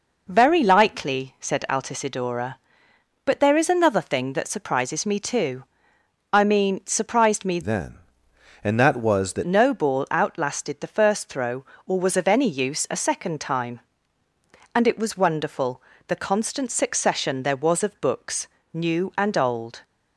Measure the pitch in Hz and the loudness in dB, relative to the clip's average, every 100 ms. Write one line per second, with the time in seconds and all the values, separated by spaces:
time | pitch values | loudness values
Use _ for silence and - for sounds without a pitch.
0 | _ _ - 185 262 349 214 185 220 - | _ _ 0 4 6 6 6 6 6 2
1 | 147 131 135 _ - 147 - 135 - 135 | -4 -4 -6 _ -4 -4 -2 -4 -4 -8
2 | 139 131 123 120 123 131 _ _ _ _ | -6 -4 -4 -4 -6 -10 _ _ _ _
3 | _ _ - - 285 302 330 359 330 202 | _ _ -2 2 4 4 2 4 4 2
4 | - 131 131 139 - 202 - 135 127 156 | -2 -4 -2 -4 -6 -8 -2 -2 -2 -4
5 | 208 202 - 247 151 127 - _ _ _ | -2 -4 -2 -2 -2 -4 -14 _ _ _
6 | _ _ _ 208 208 208 196 190 - - | _ _ _ 4 4 4 2 -2 -4 -4
7 | 214 233 220 208 185 175 107 107 65 65 | 0 2 4 2 -2 -4 -2 -4 -4 -14
8 | _ _ _ _ _ - 104 110 139 135 | _ _ _ _ _ -6 -2 4 2 2
9 | 110 98 95 - 170 196 254 226 147 131 | 0 2 0 -2 0 2 2 2 -2 -2
10 | 143 160 202 - 147 - - 143 156 - | -2 0 -2 -2 -6 -6 -10 -10 -6 2
11 | 214 202 - 139 123 127 - - - 190 | 2 2 -6 -4 -4 -4 -10 -20 -4 0
12 | 185 185 185 226 269 135 131 156 - 208 | 2 2 2 2 2 0 -4 -4 -6 -4
13 | - 294 190 151 - 131 120 120 _ _ | -2 -2 -4 -6 -2 -2 -2 -10 _ _
14 | _ _ _ _ _ _ _ 240 233 - | _ _ _ _ _ _ _ 0 2 0
15 | 214 - 180 156 147 - 127 127 _ _ | -6 0 0 0 -6 -4 -4 -4 _ _
16 | - 175 - 196 226 - 262 - - - | -8 -8 -2 -2 -2 -6 -6 -4 -2 0
17 | 196 160 - 131 135 135 156 170 208 _ | -2 0 -4 -2 -4 0 0 0 -2 _
18 | 139 110 - - - _ _ 165 170 165 | -4 -4 -8 -10 -10 _ _ -6 -2 -2
19 | 185 - 208 180 127 117 113 - _ _ | -2 -2 -2 0 0 -2 -8 -16 _ _
20 | _ | _